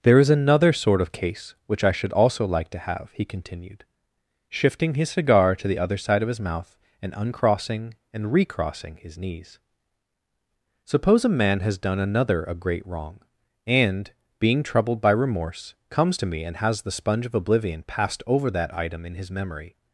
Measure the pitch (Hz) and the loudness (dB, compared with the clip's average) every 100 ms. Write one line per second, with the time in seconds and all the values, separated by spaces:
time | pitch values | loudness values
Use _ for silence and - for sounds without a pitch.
0 | 123 127 139 147 139 147 170 - 110 98 | 8 6 6 4 4 6 4 4 2 2
1 | 90 - 90 - - - - 104 98 92 | 0 -2 -6 -6 -16 -20 -6 0 0 0
2 | 95 98 120 - 101 85 82 87 - 87 | -2 2 2 2 -2 -2 -4 -10 -8 -8
3 | - - 107 98 - 87 90 101 - _ | -8 -8 -6 -6 -10 -14 -14 -20 -20 _
4 | _ _ _ _ _ - 139 - 165 143 | _ _ _ _ _ 0 0 2 -2 0
5 | 160 - 143 104 92 95 101 95 90 98 | -2 -2 4 6 6 2 -2 -2 -2 -2
6 | - 104 110 113 95 82 90 _ _ _ | 0 0 0 -4 -4 -6 -8 _ _ _
7 | 98 104 110 - 117 104 - 110 113 110 | -10 -6 -6 0 2 2 -2 -8 -8 -16
8 | _ 110 104 156 190 - 78 - 82 82 | _ -6 0 2 2 -2 -4 -6 -16 -14
9 | 87 82 92 82 76 - _ _ _ _ | -16 -10 -8 -8 -14 -20 _ _ _ _
10 | _ _ _ _ _ _ _ _ - 147 | _ _ _ _ _ _ _ _ -2 0
11 | 190 226 240 156 101 98 104 92 98 95 | 4 4 4 2 2 2 0 -2 -2 0
12 | 98 107 127 87 80 87 90 87 90 85 | 0 0 2 0 -2 -4 -4 -4 -6 -10
13 | 78 98 _ _ _ _ - 127 113 95 | -10 -14 _ _ _ _ 0 2 2 0
14 | 101 _ _ _ 113 135 147 120 113 113 | -8 _ _ _ 2 2 2 0 0 2
15 | 107 107 135 95 82 - - _ _ - | 2 2 0 -2 -4 -8 -18 _ _ 0
16 | 175 180 95 80 80 85 110 110 101 - | 0 0 -4 -4 -6 -4 -2 -2 -6 -4
17 | - 110 120 113 92 113 104 80 - - | -2 -2 -2 -4 2 0 0 -8 -10 -4
18 | 101 - - 139 135 90 80 85 85 85 | -4 -4 -2 -2 0 -2 -4 -4 -6 -8
19 | 85 87 92 95 95 78 80 _ _ | -12 -12 -8 -6 -6 -8 -14 _ _